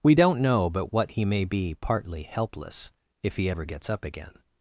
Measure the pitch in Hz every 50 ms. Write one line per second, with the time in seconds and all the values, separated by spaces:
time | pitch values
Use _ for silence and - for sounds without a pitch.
0 | - 147 151 151 175 185 165 120 131 131 127 107 90 85 82 95 95 - - 110
1 | 107 - - 117 107 98 104 101 95 92 101 98 92 85 78 _ - - 113 107
2 | - 87 85 78 78 - - 113 113 - - - - - - - - - _ _
3 | _ _ _ _ - 101 - - 95 92 90 82 78 73 76 76 - - 107 -
4 | - 76 - - - - - - _ _ _ _